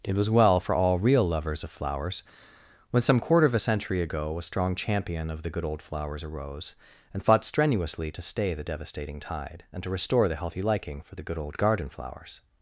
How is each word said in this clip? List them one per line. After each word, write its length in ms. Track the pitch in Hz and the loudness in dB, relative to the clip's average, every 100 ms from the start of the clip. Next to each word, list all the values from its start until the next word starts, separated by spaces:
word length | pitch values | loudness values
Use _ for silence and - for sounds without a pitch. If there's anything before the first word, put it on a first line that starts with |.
It 120 | - | -2
was 160 | 98 104 | 0 4
well 280 | 113 107 90 | 6 6 6
for 140 | - | 2
all 240 | 85 92 90 | 2 2 4
real 300 | 110 135 90 | 4 4 4
lovers 360 | 80 78 78 | 0 -2 -6
of 60 | 80 | -8
flowers 540 | - 71 71 82 - - - - - - _ _ | -6 -6 -4 -6 -8 -12 -20 -20 -20 -20 _ _
when 140 | 123 | 4
some 160 | - 123 | 6 4
quarter 260 | - 165 | 6 6
of 80 | 151 | 6
a 60 | 117 | 4
century 440 | - 107 - 92 | 0 0 0 -2
ago 380 | 85 78 76 82 | 0 -2 -4 -4
a 40 | |
strong 300 | - 101 92 | -4 0 0
champion 560 | 90 - 101 - 82 80 | 0 -2 -2 -2 -4 -4
of 140 | 78 | -4
the 60 | 82 | -4
good 160 | 85 | -4
old 140 | 80 78 | -4 -6
flowers 440 | - 76 76 73 | -6 -6 -6 -6
arose, 520 | 78 76 69 71 - - - - _ | -8 -8 -8 -10 -12 -14 -20 -20 _
and 100 | 98 | -2
fought 220 | - 110 | 4 6
strenuously 680 | - - 151 110 82 - 78 | 6 2 2 2 0 -2 -4
to 100 | - | -4
stay 340 | - - 101 | -4 -2 -2
the 80 | 76 | -2
devastating 580 | 76 78 76 - 76 73 | -4 -6 -6 -8 -8 -10
tide, 460 | - 78 69 80 - | -8 -8 -8 -14 -12
and 100 | 90 | -8
to 60 | 90 | -4
restore 400 | 92 - 127 98 | 0 2 4 2
the 80 | 78 | 0
healthy 240 | 85 92 | -4 -2
liking 400 | 104 104 - 71 | -2 -2 -4 -12
for 140 | - - | -12 -12
the 80 | |
good 140 | 90 82 | -6 -6
old 200 | 76 - | -6 0
garden 320 | 104 107 71 | 2 2 -2
flowers. 500 | - 64 - - - _ _ | -8 -12 -12 -16 -18 _ _